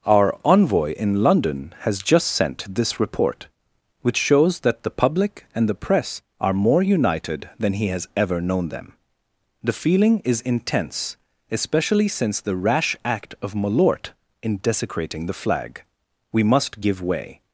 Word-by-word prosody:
"Our 100 Hz, -2 st, +5 dB
envoy 165 Hz, -, +4 dB
in 100 Hz, 0 st, -1 dB
London 75 Hz, -6 st, +2 dB
has 100 Hz, -4 st, -2 dB
just 165 Hz, -, +4 dB
sent 95 Hz, -, -2 dB
this 115 Hz, +2 st, -1 dB
report, -, -, -2 dB, 0.5 s
which 120 Hz, 0 st, 0 dB
shows 155 Hz, +5 st, +4 dB
that 120 Hz, -3 st, 0 dB
the -, -, -3 dB
public 185 Hz, +11 st, 0 dB
and 115 Hz, -1 st, +1 dB
the 105 Hz, -, -1 dB
Press -, -, -1 dB, 0.2 s
are 95 Hz, -, +1 dB
more 100 Hz, -, +4 dB
united 90 Hz, -, 0 dB
than 100 Hz, -, 0 dB
he 105 Hz, +2 st, -2 dB
has 95 Hz, -2 st, -4 dB
ever 90 Hz, -4 st, 0 dB
known 90 Hz, -1 st, -2 dB
them. -, -, -12 dB, 0.7 s
The -, -, 0 dB
feeling 205 Hz, +6 st, +3 dB
is 120 Hz, -2 st, +1 dB
intense, 120 Hz, -2 st, -3 dB, 0.3 s
especially 205 Hz, +7 st, +1 dB
since 115 Hz, -, -2 dB
the 100 Hz, -2 st, -3 dB
rash 90 Hz, -, +1 dB
act -, -, -4 dB
of 100 Hz, -, -6 dB
Malort 100 Hz, -1 st, +1 dB, 0.3 s
in 110 Hz, -2 st, -2 dB
desecrating 85 Hz, -6 st, -3 dB
the -, -, -5 dB
flag. 60 Hz, 0 st, -4 dB, 0.5 s
We 110 Hz, -, +2 dB
must 115 Hz, 0 st, +2 dB
give 100 Hz, -3 st, -1 dB
way." 90 Hz, +1 st, -5 dB
105 Hz, 155 wpm, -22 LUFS, 95-140 Hz, 0.7 s, Our